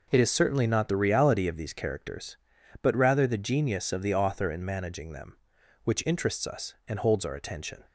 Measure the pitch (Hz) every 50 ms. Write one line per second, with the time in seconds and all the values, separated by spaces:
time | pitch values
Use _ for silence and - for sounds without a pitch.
0 | _ _ - - 151 - - - 170 - 135 139 120 113 113 110 107 - 98 98
1 | 101 101 104 120 143 147 117 101 92 87 80 78 80 - - - - 76 67 71
2 | _ - 50 - - - - _ _ _ _ _ _ - - - - 113 - 120
3 | 131 127 135 143 139 123 117 104 98 - 123 147 151 131 101 90 - - 95 92
4 | 95 101 95 95 101 95 95 - 101 85 76 87 92 95 98 95 92 87 87 -
5 | 76 80 78 67 - - - _ _ _ _ _ _ _ _ _ _ - 113 -
6 | - 160 170 - - - - - - - - - - - - _ _ - 117 95
7 | - 113 107 98 - 76 67 71 - - 92 76 76 - - - - _